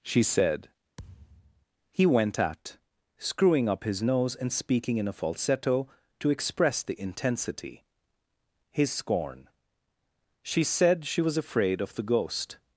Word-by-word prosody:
She - - +3
said," - - +1 1.2
he 185 -2 +4
went 110 - +3
at, - - -3 0.4
screwing 160 - +3
up 95 +1 -2
his 105 -1 -3
nose 125 +1 +1
and 125 -1 -5
speaking 120 -2 0
in 105 -2 -1
a 100 - -3
falsetto 130 - -1 0.3
to 145 - +2
express 145 - +1
the - - -7
intensity 120 +6 -4 0.9
his 145 -3 +1
scorn 65 +1 -3 0.9
"she 160 - +1
said 175 -1 +4
she 155 - -1
was 160 -1 0
afraid 95 -11 0
of 100 - -5
the 115 - -4
ghost." 120 +2 -1
125 Hz, 130 wpm, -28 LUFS, 105-145 Hz, 1.2 s, he